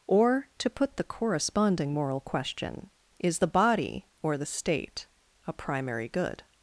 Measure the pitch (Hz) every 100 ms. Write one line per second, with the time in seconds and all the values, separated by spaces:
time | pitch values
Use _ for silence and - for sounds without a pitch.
0 | - 196 233 262 - _ - - 277 -
1 | - - 226 160 - 202 208 170 143 147
2 | 139 135 - 147 - - - - - _
3 | _ _ 175 165 180 180 226 214 101 -
4 | _ _ 156 147 151 - - 151 - -
5 | - _ _ _ - - - 139 131 113
6 | 113 180 180 - - _